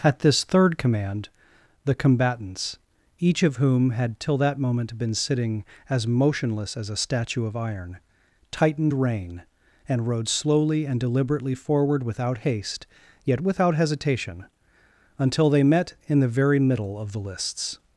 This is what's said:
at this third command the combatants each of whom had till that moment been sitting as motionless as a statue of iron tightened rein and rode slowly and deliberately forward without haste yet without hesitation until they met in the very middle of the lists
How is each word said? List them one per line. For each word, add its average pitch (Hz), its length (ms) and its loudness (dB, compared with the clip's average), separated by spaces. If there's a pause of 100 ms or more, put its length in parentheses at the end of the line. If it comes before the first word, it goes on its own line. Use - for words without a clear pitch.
at 147 160 2
this - 240 4
third 185 360 2
command 104 500 -2 (560)
the 139 80 0
combatants 123 840 0 (420)
each 175 240 2
of 143 140 2
whom 127 340 4
had 117 280 -2
till 143 200 -2
that 143 220 0
moment 120 380 -2
been 113 160 -2
sitting 113 500 -2 (260)
as 117 180 0
motionless 120 720 0
as 104 100 -8
a 107 80 -8
statue 117 500 -4
of 107 100 -6
iron 98 420 -8 (520)
tightened 156 440 2
rein 104 500 -2 (460)
and 120 200 0
rode 113 200 -2
slowly 151 580 0
and 131 140 -2
deliberately 131 560 0
forward 143 480 0
without 120 360 -4
haste - 460 -4 (380)
yet 123 160 2
without 180 340 2
hesitation 143 680 -2 (760)
until 139 320 2
they 143 140 4
met 165 300 4 (120)
in 147 140 4
the 131 80 4
very 139 320 2
middle 107 400 0
of 107 120 -8
the 107 80 -6
lists - 600 -8 (160)